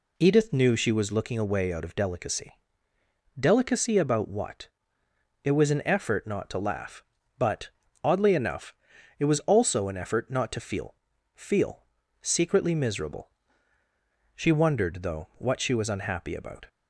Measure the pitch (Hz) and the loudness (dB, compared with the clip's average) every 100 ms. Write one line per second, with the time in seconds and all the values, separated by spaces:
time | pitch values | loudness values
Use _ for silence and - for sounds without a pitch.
0 | _ _ 175 220 220 135 127 113 - 110 | _ _ 6 6 2 2 4 4 2 0
1 | 104 104 - 117 104 101 92 85 85 - | 0 -2 -2 -4 -2 0 0 -4 -6 -4
2 | 98 87 - - - _ _ _ _ _ | -4 -4 -8 -8 -10 _ _ _ _ _
3 | _ _ _ - 135 233 254 254 - 208 | _ _ _ -2 4 4 2 -2 2 2
4 | 139 113 95 104 - - - _ _ _ | 2 0 0 -6 -8 -12 -20 _ _ _
5 | _ _ _ _ 139 143 147 147 - 196 | _ _ _ _ 0 4 4 2 0 -2
6 | - 101 - 101 - 95 101 76 - - | 0 -4 -2 -8 -6 -4 -4 -4 -10 -18
7 | _ _ _ _ 120 - - _ _ _ | _ _ _ _ -2 0 -10 _ _ _
8 | 139 185 208 170 107 67 - _ _ - | 0 2 4 2 0 -6 -12 _ _ -20
9 | - _ 143 147 - 214 240 117 98 95 | -20 _ 0 2 4 4 4 0 -2 -6
10 | 90 113 - 131 113 - - 92 57 _ | -2 -2 -2 -4 -4 -6 -6 -6 -6 _
11 | _ _ _ _ - 202 - - _ _ | _ _ _ _ 0 0 0 -4 _ _
12 | _ _ - - 170 196 170 160 127 98 | _ _ -4 -2 2 2 2 0 -2 -2
13 | 78 - - _ _ _ _ _ _ _ | -6 -8 -16 _ _ _ _ _ _ _
14 | _ _ _ - 165 151 160 131 90 90 | _ _ _ -2 2 4 2 2 -2 -4
15 | 90 78 - _ 120 127 - 120 104 98 | -8 -8 -12 _ -4 -4 -2 -2 -2 -4
16 | 101 87 73 85 - - - _ | -4 -6 -6 -10 -10 -16 -20 _